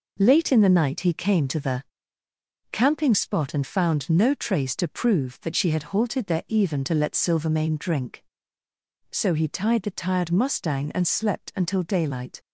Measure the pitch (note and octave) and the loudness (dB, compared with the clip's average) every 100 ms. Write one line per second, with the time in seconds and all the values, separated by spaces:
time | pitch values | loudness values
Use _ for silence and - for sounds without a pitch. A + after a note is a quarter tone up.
0 | _ - G3+ D4+ - A#3+ G3+ F3+ C#3+ - | _ 2 4 4 4 4 6 4 2 0
1 | F3+ D#3+ G3 F#3 C3+ D#3 C#3 B2+ - _ | -2 0 0 0 0 -2 -2 -4 -6 _
2 | _ _ _ _ _ _ _ - C4 D#4 | _ _ _ _ _ _ _ 0 0 2
3 | D4 G#3+ - F3+ C#3 C#3+ C#3 G3 E3+ D3+ | 2 0 0 -2 0 -2 -2 0 2 0
4 | - E3 A#3 C#4+ - E3+ C3 - E3+ - | 2 2 2 0 -2 -2 -2 -4 -6 -2
5 | A#3+ F#3 C3 - - - F3 D#3 - G3 | 0 0 -2 -6 -6 -2 0 -2 -2 -2
6 | A#3 C4+ G#3+ E3 - G#3+ F#3+ C#3 C3+ D#3 | -2 -4 -2 -4 0 0 0 -2 0 0
7 | D3+ - - E3 D#3 D#3 D#3 D#3 - D3+ | 0 -2 0 0 0 0 0 -2 -2 -2
8 | B2 - _ _ _ _ _ _ _ _ | -4 -12 _ _ _ _ _ _ _ _
9 | _ - G3+ D#3 D#3+ - G#3 A#3 G3+ - | _ -4 -2 0 -2 -2 0 0 -2 -6
10 | F3 F#3 E3+ F3 C4+ - D#3+ C#3 D3 - | -2 -2 0 0 0 -2 -4 -2 -2 -2
11 | F3 - A3 - - - F3 G3 F3 F#3 | -2 -2 -2 -4 -8 -6 -2 -2 -2 -2
12 | D#3 C3 B2+ - _ | -2 -4 -8 -12 _